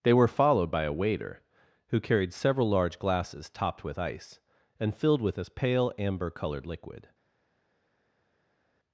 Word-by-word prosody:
They 120 Hz, -, +7 dB
were 120 Hz, -1 st, +8 dB
followed 140 Hz, -, +4 dB
by 80 Hz, -1 st, 0 dB
a 75 Hz, -1 st, -2 dB
waiter, 100 Hz, +4 st, -3 dB, 0.5 s
who 115 Hz, -, +2 dB
carried 100 Hz, -4 st, +1 dB
several 130 Hz, 0 st, +2 dB
large 90 Hz, -4 st, +1 dB
glasses 90 Hz, -2 st, -3 dB
topped -, -, -4 dB
with -, -, -7 dB
ice, -, -, -7 dB, 0.4 s
and 105 Hz, -1 st, -1 dB
filled 150 Hz, -3 st, +3 dB
with 100 Hz, -2 st, -1 dB
a 90 Hz, -, -5 dB
pale 125 Hz, +1 st, 0 dB
amber 95 Hz, -4 st, -3 dB
coloured 75 Hz, -5 st, -6 dB
liquid. -, -, -13 dB
100 Hz, 150 wpm, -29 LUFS, 90-125 Hz, 0.5 s, were